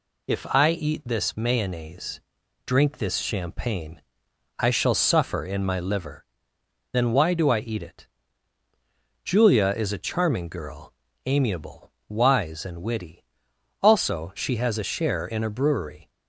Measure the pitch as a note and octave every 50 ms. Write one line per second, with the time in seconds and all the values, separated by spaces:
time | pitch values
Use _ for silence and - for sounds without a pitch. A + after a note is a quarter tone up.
0 | _ _ _ _ _ - A#2 - - - - C3+ D3 D#3+ E3 - D3+ D3+ D3+ -
1 | _ A#2 A#2+ G#2 - - - G#2+ A2 A#2+ B2+ A#2+ G#2 F#2+ F2+ E2 D#2+ D#2 E2 -
2 | - - - - _ _ _ _ _ _ _ _ _ - B2+ C3 D3 C#3+ C#3+ -
3 | - - - - - - A#2 G2 F2+ E2+ - - - A#2+ G#2+ F2+ D#2+ D2+ D2+ -
4 | _ _ _ _ _ _ _ _ _ _ _ - - B2 B2 - - C3 A2+ -
5 | - - - D#3+ C#3 - - D#2+ D#2 F2+ G2 G2 G2 F#2+ F#2 F#2 F2 F#2+ G2+ G2
6 | E2 D2+ C#2+ - _ _ _ _ _ _ _ _ _ _ _ _ _ _ - B2+
7 | B2 A#2 A2+ C3+ D#3 F3 F3+ D#3+ D#3+ C#3+ A#2+ A2 C3 A#2 A2 G2+ E2+ - _ -
8 | - _ _ _ _ _ _ _ _ _ _ _ _ _ _ _ _ _ _ _
9 | _ _ _ _ _ - F3 G#3 A#3 G#3 C#3+ A2 G2 G2 G2+ A2+ A2 F#2+ G#2 F#2
10 | - - - E3 F3+ E3 B2+ F#2 E2+ E2 - E2+ D2+ C#2+ C2+ C#2+ - - _ _
11 | _ _ _ _ _ B2+ C3+ C#3+ C3+ A2+ F#2 E2 D#2 D#2+ - - - - _ _
12 | _ _ G#2+ G#2+ A#2+ C3+ C3+ A#2 F2 D#2 D#2+ - - F#2+ F2 E2+ F2+ A2+ A#2+ A2
13 | F2+ D#2+ E2 - _ _ _ _ _ _ _ _ _ _ _ _ - G#3 A3 -
14 | - - F#2+ D#2+ D#2+ F2 - - - - B2+ G#2+ B2 A#2+ G#2+ G#2+ G2+ - - -
15 | E3 C#3 F#2+ E2 E2+ - A2+ A2 A2 A2 G#2+ A#2+ C3+ D3+ C#3+ G#2 E2 D2 D2 D#2
16 | - _ _ _ _